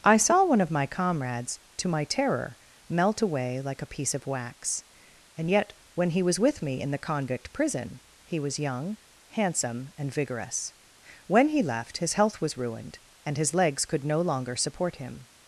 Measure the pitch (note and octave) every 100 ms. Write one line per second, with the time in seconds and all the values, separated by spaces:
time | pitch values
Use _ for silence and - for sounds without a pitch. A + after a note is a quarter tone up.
0 | - G#3+ - F4+ F#4+ A#3 E3 D3+ C#3 -
1 | F3+ E3 B2+ A#2+ B2 - - - F3+ D#3
2 | D3 - C4+ C3 B2 - - - - E3+
3 | F#3+ G#3+ G#3+ C#3+ B2+ B2+ C3+ C3+ C#3+ -
4 | C3+ C#3 C#3 C3+ A#2+ - - - - -
5 | - - - - E3 G3+ - - - -
6 | F3 E3 F3+ F3 B3+ D4 D3 C3 C#3+ C#3+
7 | - D3 C3 B2 - - D4+ D3 G#2 -
8 | - - - E3 C#3+ C3+ C#3+ B2 E3 G#3+
9 | - - - - G3 D#3+ B2+ A#2 C3+ -
10 | C#3+ D3+ C#3 A#2+ G2 - - - - -
11 | - - - G3+ D4+ D4+ F3 A2+ A#2 -
12 | E3 - G#3+ - D#3 B2 B2 A2 A2+ -
13 | - - - C#3+ D3+ E3+ E3+ C#3 - D#3
14 | C#3 D#3 F3 C3+ B2 B2 D3+ - F3+ -
15 | B2+ C3 B2+ -